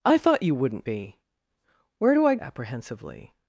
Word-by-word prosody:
"I 310 +4 +6
thought 320 - +3
you 160 -5 +1
wouldn't 125 -5 -3
be." 105 -3 -8 0.8
"Where 250 +5 +5
do 305 0 +5
I 275 -2 +5
apprehensively. 120 - -12
145 Hz, 155 wpm, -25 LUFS, -, 0.8 s, I